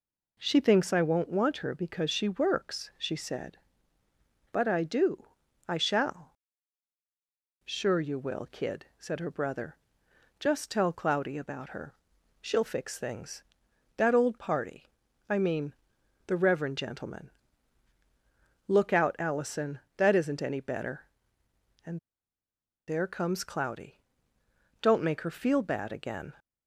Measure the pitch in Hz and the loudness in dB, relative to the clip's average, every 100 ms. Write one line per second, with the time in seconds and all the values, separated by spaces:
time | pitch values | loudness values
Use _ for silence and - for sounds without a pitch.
0 | _ _ _ _ - 285 247 196 180 185 | _ _ _ _ 2 4 8 6 6 2
1 | 160 165 170 185 254 - - 131 180 - | 4 2 2 0 0 0 -6 -4 -6 -4
2 | 156 - 208 185 349 - - - - _ | -2 0 -2 0 0 0 -4 -12 -12 _
3 | - 156 - 127 - - _ _ _ _ | -6 -6 -6 -8 -8 -16 _ _ _ _
4 | _ _ _ _ _ 196 233 175 165 240 | _ _ _ _ _ -2 0 0 0 2
5 | 359 - - _ _ _ - 170 - 208 | 2 0 -12 _ _ _ -6 -2 2 2
6 | 277 - 156 _ _ _ _ _ _ _ | 0 -6 -20 _ _ _ _ _ _ _
7 | _ _ _ _ _ _ - - 202 180 | _ _ _ _ _ _ -12 -2 2 2
8 | 147 139 135 - - - 120 98 - _ | 0 -4 -4 -6 -10 -6 -6 -6 -12 _
9 | - 160 170 - 139 127 117 - _ _ | -8 -6 -6 -4 -4 -4 -10 -12 _ _
10 | _ _ _ _ 285 294 - 226 180 165 | _ _ _ _ 0 0 -2 0 0 2
11 | 165 143 135 143 143 135 131 - 147 _ | 0 0 0 -6 -8 -10 -10 -10 -12 _
12 | _ _ _ _ - 226 226 151 - - | _ _ _ _ 0 0 2 -4 -6 -8
13 | 123 104 76 - _ _ _ _ _ - | -8 -8 -12 -16 _ _ _ _ _ 0
14 | 226 240 247 220 - 151 101 - _ _ | 4 6 4 0 -2 -2 -2 -12 _ _
15 | _ _ - 202 185 160 147 - _ _ | _ _ -2 2 2 2 -2 -10 _ _
16 | _ _ - 180 190 170 143 139 135 - | _ _ -4 4 4 4 0 -4 -6 -8
17 | 120 - 131 _ _ _ _ _ _ _ | -10 -10 -16 _ _ _ _ _ _ _
18 | _ _ _ _ _ _ - 196 196 175 | _ _ _ _ _ _ 2 4 6 4
19 | 156 - 170 147 143 - 147 143 _ - | 4 0 -2 -2 -4 -6 -6 -8 _ 2
20 | 196 196 151 143 131 139 - 123 120 135 | 4 4 2 -4 -4 -4 -4 -4 -4 -8
21 | _ _ _ _ _ _ _ _ - 170 | _ _ _ _ _ _ _ _ -12 -12
22 | _ _ _ _ _ _ _ _ - 156 | _ _ _ _ _ _ _ _ -4 -2
23 | 185 - 175 185 - - 131 113 - _ | -2 -2 -2 -2 -4 -4 -4 -6 -14 _
24 | _ _ _ _ _ _ _ _ 226 220 | _ _ _ _ _ _ _ _ 4 6
25 | 160 151 170 - 247 277 185 117 104 110 | 4 -2 -6 -2 2 2 2 -4 -4 -8
26 | - 101 - - _ _ | -6 -8 -10 -16 _ _